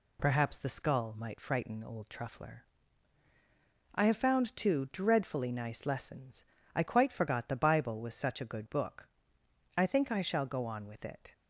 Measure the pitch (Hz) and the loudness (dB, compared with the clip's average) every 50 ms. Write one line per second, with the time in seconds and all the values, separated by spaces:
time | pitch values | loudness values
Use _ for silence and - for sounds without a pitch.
0 | _ _ _ - - 147 131 147 147 - - - - 131 - - - 156 143 127 | _ _ _ 0 2 2 4 4 2 2 0 -4 -2 -2 -2 0 2 2 2 2
1 | 113 110 107 110 113 113 107 - - - 143 127 - - 110 110 110 120 117 110 | 2 -2 -6 -6 -6 -6 -8 -10 -2 0 0 0 0 -2 -8 -8 -8 -8 -8 -10
2 | 104 _ - - - - - - - 117 113 120 - _ _ _ _ _ _ _ | -8 _ -8 -8 -8 -8 -8 -12 -12 -12 -12 -16 -20 _ _ _ _ _ _ _
3 | _ _ _ _ _ _ _ _ _ _ _ _ _ _ _ _ _ _ - - | _ _ _ _ _ _ _ _ _ _ _ _ _ _ _ _ _ _ 0 4
4 | 208 214 220 - - 262 262 262 247 220 _ - - 208 170 139 135 135 - - | 4 4 4 4 4 4 4 4 2 0 _ 0 2 2 4 4 0 -2 -4 0
5 | 190 214 226 226 185 - - 143 123 123 123 123 117 117 113 - - 139 139 123 | 4 6 6 4 4 2 -2 -2 -2 -2 -2 -4 -4 -4 -4 -4 -2 -2 -2 -2
6 | - - - 127 131 131 - - - _ _ _ _ _ _ - 165 - - 240 | -4 -6 -8 -10 -14 -10 -10 -10 -10 _ _ _ _ _ _ -2 -2 2 4 4
7 | 269 269 - - 175 139 131 120 - - 139 120 - 156 160 160 135 120 110 110 | 4 4 2 -2 0 0 0 -2 -2 -4 -2 2 4 4 4 4 2 0 -4 -4
8 | 113 117 - - - 135 - - 131 110 - 110 107 - - 147 117 - _ - | -4 -4 -4 -2 -2 -2 -4 -4 -8 -6 -6 -8 -6 -2 -2 -2 -2 -2 _ -16
9 | - _ _ _ _ _ _ _ _ _ _ _ _ _ _ - 185 - - 277 | -20 _ _ _ _ _ _ _ _ _ _ _ _ _ _ 0 0 2 4 2
10 | 285 - 233 196 175 - - 151 139 127 - 127 123 113 110 107 104 101 107 - | 2 2 0 -2 0 0 0 0 0 0 -2 -2 -2 -2 -4 -6 -8 -10 -12 -10
11 | - - - _ _ - - _ _ | -10 -10 -10 _ _ -20 -20 _ _